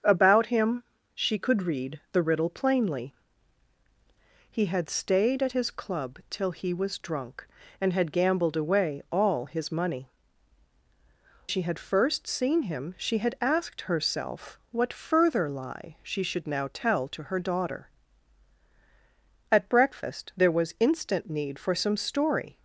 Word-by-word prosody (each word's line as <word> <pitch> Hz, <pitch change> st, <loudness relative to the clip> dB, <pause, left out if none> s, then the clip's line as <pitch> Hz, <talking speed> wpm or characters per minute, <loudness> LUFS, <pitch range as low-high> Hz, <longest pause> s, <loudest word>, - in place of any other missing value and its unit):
About 205 Hz, +3 st, +7 dB
him 235 Hz, +1 st, +1 dB, 0.3 s
she 220 Hz, -, 0 dB
could 210 Hz, 0 st, +1 dB
read 145 Hz, -3 st, -4 dB
the 180 Hz, -2 st, +3 dB
riddle 160 Hz, 0 st, +1 dB
plainly. 180 Hz, -, 0 dB, 1.4 s
He 220 Hz, -3 st, 0 dB
had 180 Hz, -4 st, -2 dB
stayed 225 Hz, +8 st, +2 dB
at 260 Hz, -1 st, 0 dB
his 245 Hz, -1 st, 0 dB
club 150 Hz, -, -6 dB
till 190 Hz, -3 st, -2 dB
he 180 Hz, +1 st, -4 dB
was 195 Hz, +2 st, -3 dB
drunk, 140 Hz, -7 st, -7 dB, 0.3 s
and 190 Hz, -1 st, +2 dB
had 180 Hz, -4 st, 0 dB
gambled 175 Hz, -3 st, +2 dB
away 160 Hz, -2 st, +1 dB
all 185 Hz, -9 st, +2 dB
his 160 Hz, +1 st, -5 dB
money. 160 Hz, -6 st, -3 dB, 1.4 s
She 185 Hz, -, -1 dB
had 170 Hz, -1 st, -3 dB
first 220 Hz, +10 st, +1 dB
seen 305 Hz, +6 st, +1 dB
him 165 Hz, -, -6 dB
she 225 Hz, -, 0 dB
had 240 Hz, +4 st, -1 dB
asked 310 Hz, +7 st, 0 dB
herself -, -, -2 dB
what 245 Hz, +1 st, 0 dB
further 320 Hz, -, +3 dB
lie 140 Hz, +4 st, -9 dB
she 195 Hz, -, -3 dB
should 180 Hz, -2 st, -3 dB
now 140 Hz, -2 st, -2 dB
tell 205 Hz, -, 0 dB
to 155 Hz, -, -9 dB
her 185 Hz, +5 st, -3 dB
daughter. 180 Hz, -1 st, -3 dB, 1.6 s
At 205 Hz, -2 st, +5 dB
breakfast 255 Hz, +3 st, +2 dB
there 180 Hz, -2 st, +6 dB
was 165 Hz, 0 st, 0 dB
instant 230 Hz, -, +1 dB
need 145 Hz, -2 st, -4 dB
for 185 Hz, -1 st, -1 dB
some 210 Hz, +3 st, +1 dB
story. 290 Hz, +8 st, 0 dB
185 Hz, 140 wpm, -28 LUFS, 160-225 Hz, 1.6 s, About